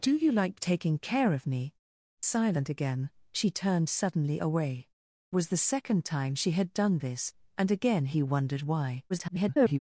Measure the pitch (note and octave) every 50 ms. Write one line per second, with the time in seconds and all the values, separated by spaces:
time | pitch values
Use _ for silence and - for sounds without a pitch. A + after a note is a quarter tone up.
0 | - C4 C#4+ D#4 D#4+ D#4 A#3+ G#3+ F#3+ F3+ - - - F3+ F3 F3 - E3 D#3 D3+
1 | - - G#3 C4+ C4 G#3+ D#3 C3+ - C3+ C3 B2+ B2 D3 _ _ _ _ _ _
2 | _ _ _ _ - - - A3+ A3+ A3 F3+ D3 C#3 D#3 D3 - C#3+ C3+ B2+ C3
3 | C3 C#3 _ - - _ - - - G3 - - F3+ G3 F#3 E3+ E3 D3+ - -
4 | - F#3 - E3 D3 C#3+ D3 E3 E3+ D#3+ D#3 E3 D#3 C3+ B2+ B2 B2+ _ _ _
5 | _ _ _ _ _ _ - F#3 E3 - F#3 E3 - - C4+ C4+ _ - A3+ F3
6 | - - D#3+ C#3+ C3+ C3+ C#3 C#3 - F#3 D#3+ F#3 G3 F3+ _ G#3 G#3 G#3 F#3 D3
7 | C3+ B2+ B2 C3 - - _ - - _ _ - G3 F#3+ G#3 F#3+ - B3 A3+ E3+
8 | C#3 C3+ D3+ D#3 C#3+ C3 C#3+ C#3 C#3 C3 C#3 C#3 D3 C#3+ D#3+ D#3+ C#3 C3 B2 B2+
9 | - _ F#3 F3 - E3+ F3 E3+ G3+ G#3 - D4+ B3+ A3 D3 C#3 _